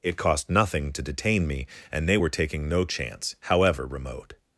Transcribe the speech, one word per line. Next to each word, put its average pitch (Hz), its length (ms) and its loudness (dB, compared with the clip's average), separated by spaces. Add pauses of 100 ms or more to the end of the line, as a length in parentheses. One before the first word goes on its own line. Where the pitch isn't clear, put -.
It 87 140 -2
cost 78 320 0
nothing 85 440 2
to - 80 -6
detain 85 460 0
me, 67 200 -4 (240)
and 80 180 0
they 101 80 4
were 90 140 4
taking 76 400 -2
no 90 160 2
chance, - 560 -8
however 90 440 4
remote. 65 500 -10 (240)